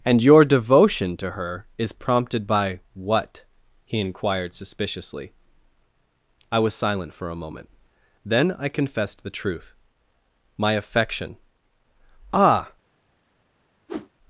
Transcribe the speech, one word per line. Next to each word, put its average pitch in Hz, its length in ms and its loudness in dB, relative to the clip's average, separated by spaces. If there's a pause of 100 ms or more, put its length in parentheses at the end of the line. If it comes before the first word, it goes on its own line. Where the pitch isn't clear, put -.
"And 120 200 4
your 151 200 10
devotion 127 720 4
to 92 140 -8
her 90 340 -8 (120)
is 113 140 -4
prompted 123 560 -2
by 101 320 0 (140)
what?" 98 480 -4 (440)
he 110 140 -4
inquired 95 540 -4
suspiciously. - 800 -10 (1160)
I 117 80 2
was 110 140 2
silent 101 400 -4
for 90 160 -10
a 85 60 -8
moment. 82 340 -12 (560)
Then 127 320 2
I 143 120 -6
confessed 131 540 -4
the 101 60 -10
truth. - 440 -8 (840)
"My 107 160 0
affection." - 640 -4 (960)
"Ah!" 143 380 2 (1600)